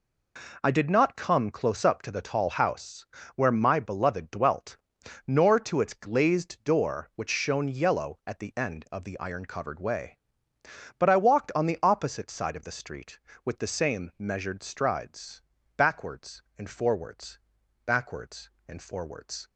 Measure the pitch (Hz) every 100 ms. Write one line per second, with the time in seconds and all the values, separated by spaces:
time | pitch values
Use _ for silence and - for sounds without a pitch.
0 | _ _ _ - - - 139 143 147 202
1 | 269 - - 165 107 - 120 104 170 107
2 | - 98 - 113 90 - 104 - - -
3 | - - - - 131 113 120 156 107 98
4 | 135 95 80 101 131 - - - _ _
5 | - - - 139 185 226 220 151 101 -
6 | 101 117 156 180 - - - 160 85 69
7 | - - 107 - - 139 143 131 175 123
8 | 73 - - - 104 - 120 80 - 95
9 | 95 92 92 90 92 90 76 80 101 110
10 | 62 _ _ _ _ _ - - - _
11 | 180 190 214 285 - 151 160 165 180 208
12 | 143 - - - 82 80 82 - - 73
13 | - - _ - - - 110 - 156 104
14 | 87 _ 101 95 95 95 - - 139 80
15 | 58 - - - _ _ _ - 147 -
16 | 87 67 - - _ - 101 - 120 101
17 | 65 - - - _ _ _ _ - 123
18 | - 76 - - - _ - 82 - 92
19 | 80 - - - -